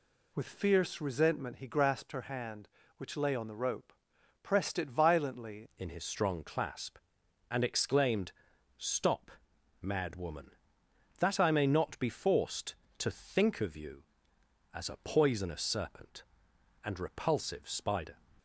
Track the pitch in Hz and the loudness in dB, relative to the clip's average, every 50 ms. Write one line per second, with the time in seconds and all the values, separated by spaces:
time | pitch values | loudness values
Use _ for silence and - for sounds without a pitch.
0 | _ _ _ _ _ _ _ 156 135 - - - - 202 196 190 180 - - - | _ _ _ _ _ _ _ -8 -8 -8 -6 -2 2 4 4 4 4 0 -6 -6
1 | 156 143 120 127 156 160 156 151 139 123 120 - 104 104 123 147 143 139 135 - | -6 -4 0 2 2 2 2 0 -6 -8 -8 -10 -12 -4 2 2 4 4 2 -2
2 | - - - 131 117 - 139 127 120 113 107 104 101 _ _ _ _ _ _ _ | -6 -8 -8 -8 -6 -6 -8 -6 -6 -8 -8 -10 -14 _ _ _ _ _ _ _
3 | 143 - - 151 143 143 139 123 110 110 107 107 123 127 110 - - - _ _ | -12 -8 -4 0 0 2 2 0 -2 -6 -4 -2 0 0 -2 -2 -8 -18 _ _
4 | _ _ _ _ _ _ _ _ _ - 196 202 - - - - 156 143 120 143 | _ _ _ _ _ _ _ _ _ 2 2 2 2 2 -2 -2 -4 0 2 6
5 | 156 165 175 165 147 135 117 123 113 110 104 104 113 - _ - 98 85 78 87 | 6 8 8 6 2 0 -4 -6 -10 -10 -10 -10 -14 -18 _ -8 -6 -6 -6 -8
6 | - - - - 107 98 90 82 76 - - 127 117 78 - - - - _ - | -8 -8 0 2 2 2 2 -2 -6 -6 -2 -2 -2 -2 -4 -10 -12 -12 _ -18
7 | _ _ _ _ _ _ _ _ _ _ 120 120 123 - - - - - 131 143 | _ _ _ _ _ _ _ _ _ _ -2 0 0 0 0 -2 0 2 2 2
8 | 139 127 113 104 92 - - _ _ _ _ _ _ _ _ _ - - - - | 4 4 2 0 -2 -6 -10 _ _ _ _ _ _ _ _ _ -8 -6 -6 0
9 | - 175 139 - _ - - - _ _ _ _ _ _ _ _ - 98 101 95 | 2 0 0 0 _ -20 -20 -20 _ _ _ _ _ _ _ _ -4 -2 -2 -2
10 | 90 87 87 87 90 82 76 71 - - - _ _ _ _ _ _ _ _ _ | -2 -4 -6 -6 -8 -6 -6 -8 -12 -16 -20 _ _ _ _ _ _ _ _ _
11 | _ _ _ - 170 196 196 - 185 160 156 151 143 135 139 156 160 - - _ | _ _ _ 0 0 0 2 2 4 4 4 4 4 4 4 4 2 0 -2 _
12 | 131 117 - - - 196 185 127 87 - - - - - - _ _ _ _ _ | -4 -4 -4 0 2 4 4 4 2 0 -6 -8 -8 -10 -14 _ _ _ _ _
13 | - 113 - - - - - 185 202 220 - - 110 87 73 78 76 71 67 69 | -4 -4 -4 -4 -18 -2 2 2 2 2 2 0 -4 -4 -4 -8 -10 -10 -12 -14
14 | - _ _ _ _ _ _ _ _ _ _ _ _ _ - 80 78 - - _ | -20 _ _ _ _ _ _ _ _ _ _ _ _ _ -12 -10 -8 -8 -10 _
15 | _ - - 156 151 143 120 101 95 87 76 - - - - 110 87 - _ - | _ 0 4 4 4 4 4 0 -2 -4 -4 -4 -4 -4 -2 -4 -4 -6 _ -18
16 | - _ _ - - _ _ _ _ _ _ _ _ _ _ _ - 107 95 87 | -20 _ _ -20 -20 _ _ _ _ _ _ _ _ _ _ _ -6 -6 -4 -4
17 | 90 - _ - - 160 156 123 - - - - - - - - _ 107 104 92 | -6 -8 _ -4 0 0 0 0 -2 -8 -10 -10 -10 -10 -10 -6 _ -2 -2 -2
18 | 76 71 73 _ _ _ - - | -4 -8 -14 _ _ _ -20 -20